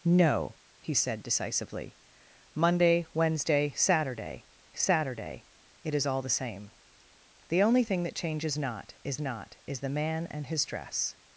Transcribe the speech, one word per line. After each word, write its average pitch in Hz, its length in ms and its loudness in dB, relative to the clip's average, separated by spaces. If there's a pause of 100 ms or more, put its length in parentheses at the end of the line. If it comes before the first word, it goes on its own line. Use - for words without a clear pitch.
"No," 156 520 4 (240)
he - 140 -6
said, 113 280 0
decisively. 98 720 -4 (600)
"Monday, 170 580 4
Wednesday, 151 640 2
Saturday 127 720 0 (300)
Saturday, 120 680 0 (380)
it 151 120 -2
is 143 120 0
all 135 160 0
the 131 60 -6
same. 104 420 -4 (800)
The 180 140 4
only 240 200 6
thing 185 200 0
that 175 120 -4
changes 156 440 -2
not 120 440 -6
is 135 180 -4
not 120 440 -6
is 135 160 -6
the 135 80 -4
man 156 420 -2
and 147 160 -6
his 151 180 -2
dress. - 500 -6 (220)